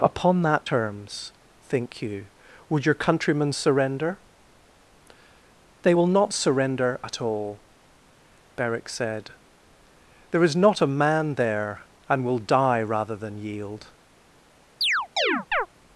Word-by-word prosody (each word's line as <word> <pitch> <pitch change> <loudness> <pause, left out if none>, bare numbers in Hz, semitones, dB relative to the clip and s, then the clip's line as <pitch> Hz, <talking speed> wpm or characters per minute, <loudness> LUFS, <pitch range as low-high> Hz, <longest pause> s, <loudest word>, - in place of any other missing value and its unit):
"Upon 180 0 +3
that 155 -2 +2
terms, 105 -7 -4 0.4
think 125 -3 -4
you, 105 -3 -8 0.4
would 155 -4 0
your 150 -1 +4
countrymen 155 -4 +1
surrender?" 140 +7 0 1.6
"They 180 - +6
will 175 0 +5
not 200 +3 +3
surrender 130 -6 +1
at - - -8
all," 105 -3 -5 1.0
Beric 115 -1 -3
said; 110 -4 -6 1.0
"there 175 0 +3
is 170 -4 +4
not 195 +1 +5
a - - +6
man 150 +2 +1
there 105 -5 -2 0.3
and 130 -2 +1
will 125 0 0
die 125 +2 +3
rather 110 0 -3
than 105 0 -11
yield. 105 0 -10
130 Hz, 110 wpm, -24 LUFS, 110-155 Hz, 1.6 s, They